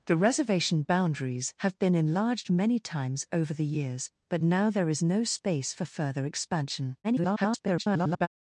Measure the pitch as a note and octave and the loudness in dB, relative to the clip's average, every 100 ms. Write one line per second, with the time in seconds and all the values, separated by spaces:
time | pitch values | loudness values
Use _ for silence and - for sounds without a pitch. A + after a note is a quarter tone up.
0 | - E3 G3+ C#4 B3 F#3 - D#3+ C#3+ F3+ | 0 2 2 2 0 0 2 0 2 2
1 | F3+ C#3+ C3 B2 B2+ - G3 - F#3 E3+ | 2 0 -4 -4 -8 -2 -4 0 2 4
2 | D#3 E3+ A3+ A#3+ - F3+ G#3+ A#3+ - D#3 | 2 2 0 -2 0 2 2 0 -2 -4
3 | B2+ C3+ - E3+ D#3 D3+ D3+ D3+ C3+ B2+ | -4 -4 -2 -2 -2 -2 -2 -2 -4 -6
4 | - _ _ F3 E3 F3+ G#3+ G3+ E3 D3+ | -10 _ _ 0 2 4 2 2 0 2
5 | E3+ G3 A#3 - G3+ D3+ C3 - F3 - | 2 2 0 -2 -2 -2 -4 -6 -8 -4
6 | C#3+ C#3 C#3 - - E3+ C#3 - C3 C3 | -4 -2 -4 -6 -4 -2 -2 -4 -6 -4
7 | G#3+ A#3+ F3+ G#3 G3+ A#3 G3+ F#3+ G#3+ F#3+ | -2 0 0 2 0 0 0 0 2 2
8 | E3+ D3+ F3 _ | 2 0 -2 _